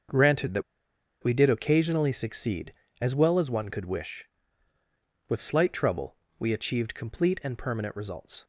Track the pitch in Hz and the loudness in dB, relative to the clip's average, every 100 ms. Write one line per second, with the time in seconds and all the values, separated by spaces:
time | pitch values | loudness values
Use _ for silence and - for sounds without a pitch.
0 | - 135 143 151 135 98 - _ _ _ | 0 4 4 4 -2 -4 -6 _ _ _
1 | _ _ 123 120 139 113 - 156 160 160 | _ _ 0 4 4 4 4 2 4 2
2 | 147 123 110 - 120 87 - _ _ _ | 0 0 -4 -4 -2 -4 -6 _ _ _
3 | 123 135 156 180 143 113 104 104 90 90 | -2 2 4 4 0 -2 -4 -8 -4 -6
4 | - - - _ _ _ _ _ _ _ | -6 -14 -18 _ _ _ _ _ _ _
5 | _ _ _ 117 - 151 175 - 131 82 | _ _ _ -4 0 2 2 2 0 0
6 | 67 _ _ _ 113 110 - 120 113 - | -8 _ _ _ -2 -2 -2 -2 -2 -6
7 | 117 - 175 185 139 120 131 113 104 101 | -10 0 0 0 -6 -6 -4 -4 -4 -6
8 | 104 85 - - | -8 -10 -10 -14